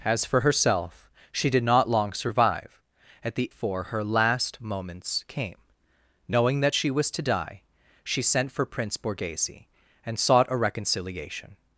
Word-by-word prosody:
As 110 0 +2
for 130 - +2
herself, 90 - +2 0.2
she 145 - +1
did 130 -2 +3
not 120 +1 +5
long 105 -4 +1
survive. - - 0 0.4
At - - -5
the - - -2
four 95 -1 -5
her 110 +2 -4
last 115 +4 +2
moments 95 -5 -5
came. - - -6 0.7
Knowing 120 +3 +2
that 140 0 +3
she 150 - +2
was 145 +2 0
to - - -4
die, - - -3 0.4
she - - -1
sent 130 +1 +3
for 140 0 -1
Prince 110 -5 -5
Borghese 90 -8 -4 0.4
and 115 -1 -6
sought 125 +1 +6
a 130 - -1
reconciliation. 95 -5 -3
115 Hz, 155 wpm, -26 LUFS, 100-130 Hz, 0.7 s, sought